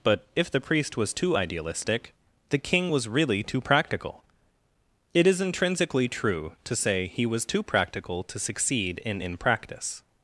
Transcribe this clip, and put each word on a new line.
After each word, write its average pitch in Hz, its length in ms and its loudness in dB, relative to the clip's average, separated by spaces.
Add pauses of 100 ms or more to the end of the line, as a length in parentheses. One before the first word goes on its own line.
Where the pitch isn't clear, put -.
But 107 220 4 (100)
if 170 140 0
the 135 120 0
priest - 360 0
was 107 160 0
too 180 240 0
idealistic, 85 800 -2 (360)
the 147 80 2
King 180 340 2
was 120 180 0
really 113 340 2
too 131 200 -2
practical; - 600 0 (920)
it 170 120 6
is 185 140 4
intrinsically 180 680 0
true 82 460 -2 (120)
to 117 120 -4
say 95 300 0
he 120 180 -2
was 113 220 0
too 208 160 0
practical 92 640 0
to - 140 -12
succeed 95 680 -2
in 101 160 -4
in 87 160 -4
practice. - 680 -2 (200)